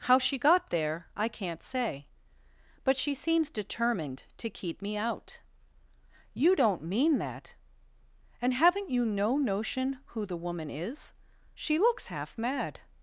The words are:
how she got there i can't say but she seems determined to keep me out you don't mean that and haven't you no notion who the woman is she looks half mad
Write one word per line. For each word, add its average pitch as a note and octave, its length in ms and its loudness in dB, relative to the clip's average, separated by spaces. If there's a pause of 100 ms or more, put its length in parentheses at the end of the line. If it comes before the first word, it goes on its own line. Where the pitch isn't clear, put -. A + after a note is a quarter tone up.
how B3+ 120 6
she C4 200 0
got D#4+ 320 4
there D#3+ 460 -2
i G#3+ 120 -2
can't F3 340 -6
say F3+ 460 -4 (760)
but C4+ 140 2
she - 160 -2
seems E4 360 2
determined G3+ 760 -2 (140)
to A3+ 120 -6
keep - 320 -6
me G#3 160 -4
out G#3+ 440 -4 (920)
you D#4+ 220 4
don't A3 280 2
mean A#3 360 2
that C3+ 360 -6 (880)
and B3+ 140 2
haven't F4+ 340 4
you B3 160 2
no G#3+ 320 2
notion B3+ 720 0
who G#3+ 180 -4
the F3 120 -4
woman E3+ 340 -4
is F3 420 -6 (400)
she - 240 -2
looks A#4 300 2
half D3+ 300 -6
mad A3+ 440 -4 (220)